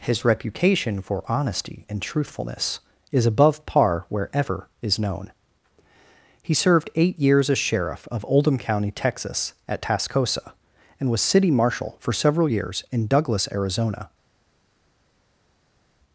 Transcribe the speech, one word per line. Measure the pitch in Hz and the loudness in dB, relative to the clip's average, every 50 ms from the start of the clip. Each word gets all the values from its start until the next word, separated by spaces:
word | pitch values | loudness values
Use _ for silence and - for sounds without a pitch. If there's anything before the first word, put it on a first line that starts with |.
His | - - 120 - - | 0 -2 -2 2 2
reputation | 120 110 - - 107 - - - 190 202 - - 113 101 98 | 2 2 2 -2 -10 -4 0 2 2 2 2 -2 -4 -4 -4
for | 92 - 101 92 - | -4 -4 -6 -6 -2
honesty | - 113 131 147 131 - - - - - - - | -2 -2 -2 -2 -2 -4 -6 -8 -10 -14 -16 -12
and | - 107 104 | -10 -8 -8
truthfulness | - - - 151 143 - - - 117 117 117 - - - - - _ _ _ _ _ _ | -8 -4 -4 -4 -4 -4 -8 -10 -8 -8 -6 -6 -6 -6 -6 -10 _ _ _ _ _ _
is | - 131 113 | 0 2 2
above | 117 107 110 143 156 147 - _ | 2 6 6 6 6 4 0 _
par | - - 151 120 98 85 82 - _ | 0 2 4 4 4 2 0 -4 _
wherever | - 104 98 - - 143 143 - 92 85 - _ _ _ | -4 -4 -4 -2 -2 -2 -2 -2 -4 -6 -6 _ _ _
is | - 107 - | -4 -4 -2
known. | - 107 101 87 90 92 101 _ _ _ _ _ _ _ _ _ _ _ _ _ _ _ _ _ _ _ _ _ _ | -2 -2 -4 -4 -6 -10 -14 _ _ _ _ _ _ _ _ _ _ _ _ _ _ _ _ _ _ _ _ _ _
He | _ - 156 | _ -2 -2
served | - - 185 175 160 151 - _ | 0 4 4 4 4 2 0 _
eight | 165 165 180 175 - | 2 2 2 2 2
years | 143 139 139 139 135 143 | 4 4 6 4 4 2
as | 139 - | 0 -2
sheriff | - - - 98 87 82 71 - - - | 0 0 0 0 0 -2 -6 -8 -10 -8
of | - 110 - | -8 -6 -2
Oldham | - 135 143 143 156 139 | 2 2 4 4 4 0
County, | 123 - - 107 104 104 101 | 0 0 -2 0 0 0 -4
Texas, | - - - 127 - - - - - - - - _ _ _ - | -4 -2 -2 -2 -2 -2 -10 -8 -6 -6 -8 -8 _ _ _ -8
at | - - | -8 -6
Tascosa, | - - 110 98 - - - 135 127 - - - - - - _ _ _ _ _ _ _ _ _ | -2 -2 -2 -2 -2 -2 -2 -2 0 0 -4 -6 -8 -14 -20 _ _ _ _ _ _ _ _ _
and | 143 127 | -2 -2
was | 117 107 | 0 0
city | - - - 196 196 180 | -2 2 2 4 4 4
marshal | 143 120 117 120 - - - 113 - _ | 4 4 2 2 0 -4 -8 -10 -10 _
for | - - 110 | -4 -4 -4
several | - - 151 147 165 165 | 2 0 0 2 2 0
years | 151 117 101 90 - 87 - - _ | 2 0 -2 -2 -4 -8 -10 -10 _
in | - 117 110 | -4 -2 0
Douglas, | 107 139 143 - - 110 98 - - | 2 2 2 2 2 -2 -2 -2 -4
Arizona. | - 101 98 95 95 - 113 110 101 - - - _ _ _ _ _ _ _ _ _ _ _ _ _ _ _ _ _ _ _ _ _ _ _ _ _ _ _ _ _ _ _ _ _ _ _ _ _ _ _ _ | -2 -2 -2 -2 0 -2 -2 -2 -4 -6 -12 -16 _ _ _ _ _ _ _ _ _ _ _ _ _ _ _ _ _ _ _ _ _ _ _ _ _ _ _ _ _ _ _ _ _ _ _ _ _ _ _ _